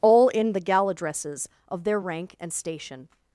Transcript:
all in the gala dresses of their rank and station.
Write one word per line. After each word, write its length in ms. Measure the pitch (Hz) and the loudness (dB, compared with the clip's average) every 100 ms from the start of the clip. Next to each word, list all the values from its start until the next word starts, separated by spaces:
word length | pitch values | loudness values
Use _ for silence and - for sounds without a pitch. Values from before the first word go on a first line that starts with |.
all 280 | 214 233 254 | 8 8 6
in 240 | 220 220 | 2 -2
the 60 | 196 | -2
gala 340 | 180 190 196 | 0 0 0
dresses 540 | 180 160 151 147 147 - _ _ | -4 -6 -6 -10 -10 -12 _ _
of 160 | 185 | -6
their 160 | 175 208 | -2 -2
rank 380 | 185 165 180 _ | -4 -8 -10 _
and 140 | 170 | -12
station. 560 | - 170 160 - 131 131 _ _ | -10 -10 -12 -14 -18 -20 _ _